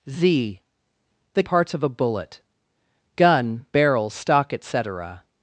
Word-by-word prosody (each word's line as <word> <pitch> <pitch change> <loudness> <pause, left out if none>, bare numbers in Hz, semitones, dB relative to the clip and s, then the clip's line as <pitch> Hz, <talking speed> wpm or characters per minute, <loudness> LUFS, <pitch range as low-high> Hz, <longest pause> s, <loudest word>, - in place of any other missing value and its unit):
Z 135 - 0 0.8
The 195 - +3
parts 175 -1 +1
of 165 - -7
a 150 - +2
bullet 120 -6 -4 0.8
gun, 130 -9 +3
barrel, 140 -7 +3
stock, 140 +4 +1
et - - -6
cetera. 90 -7 -6
135 Hz, 120 wpm, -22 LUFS, 110-165 Hz, 0.8 s, The